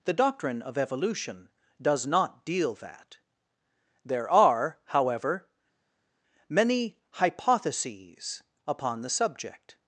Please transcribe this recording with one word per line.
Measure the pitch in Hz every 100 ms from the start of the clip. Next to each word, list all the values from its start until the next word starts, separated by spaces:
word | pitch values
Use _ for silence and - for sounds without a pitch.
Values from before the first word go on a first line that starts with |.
The | -
doctrine | 170 269 269 143 120
of | 131 127
Evolution | 135 131 190 214 - 95 92 _ _ _
does | 143 143 123
not | 175 170 -
deal | - 180 147
that. | 104 92 - _ - _ _ _ _ _ _ _ _
There | - 123 113
are, | 180 185 117 147 -
however, | - 143 127 117 135 185 _ _ _ _ _ _ _ _ _ _ _
many | 156 226 247 226 _ _
hypotheses | - 180 - - 247 156 - 135 101 92 - - - _ _
upon | - 139 131 113
the | 123
subject. | - 226 131 101 - - _